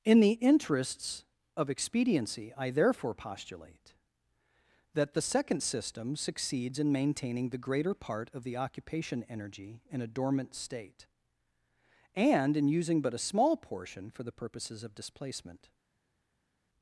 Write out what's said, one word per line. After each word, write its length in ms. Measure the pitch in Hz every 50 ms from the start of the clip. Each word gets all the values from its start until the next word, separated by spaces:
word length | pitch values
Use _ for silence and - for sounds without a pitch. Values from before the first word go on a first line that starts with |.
| _
In 160 | 220 220 233
the 120 | 214 202
interests 920 | 226 226 240 254 302 294 - - 151 127 131 - - - - - - - - _ _ _ _ _ _
of 140 | 170 151 139
expediency 800 | 135 - - - - 233 254 247 202 143 110 - - 120 104 113 -
I 140 | - 131 127
therefore 420 | 127 147 170 247 254 - - 123 104
postulate 800 | - - 110 98 - - - 92 85 80 78 82 _ _ - _ _ _ _ _ _ _ _ _ _ _ _ _ _ _ _ _ _ _ _ _
that 180 | 151 143 - _
the 80 | 165
second 400 | - - - 262 285 - 190 147
system 540 | - - - 117 - - - 117 113 123 147
succeeds 640 | - - - 156 - - - 143 127 120 127 131 147
in 120 | 147 147
maintaining 580 | 139 135 139 147 143 - - 123 120 123 127 123
the 100 | 123 127
greater 340 | 120 123 135 143 151 185 202
part 400 | _ - - 110 107 117 - -
of 100 | 135 117
the 140 | 127 120
occupation 680 | 123 135 127 - - - - - 160 156 - 143 120 113 -
energy 520 | 120 110 104 101 98 101 98 101 113 117 _ _
in 100 | 151 127
a 60 | 120
dormant 480 | 113 113 131 131 135 139 131 127 123 -
state 500 | - - - 135 117 104 - _ _ - _ _ _ _ _ _ _ _ _ _ _ _ _ _ _ _ _ _ _ _ _ _
and 420 | 185 214 294 262 156 135 139 151
in 100 | 151 147
using 360 | 143 151 170 170 160 170 156 139
but 100 | 131 -
a 60 | 113
small 360 | - - 190 208 247 311 320
portion 520 | - - - 110 92 90 - - 98 92 110
for 140 | - - 123
the 80 | 120
purposes 520 | - - 120 113 - 120 - - 113 107 113
of 120 | 113 104
displacement. 760 | - 107 - _ - 143 135 120 - - 87 85 - _ _ _ _ _ _ _ _ _ _ _ _ _ _ _ _ _ _ _ _ _ _ _ _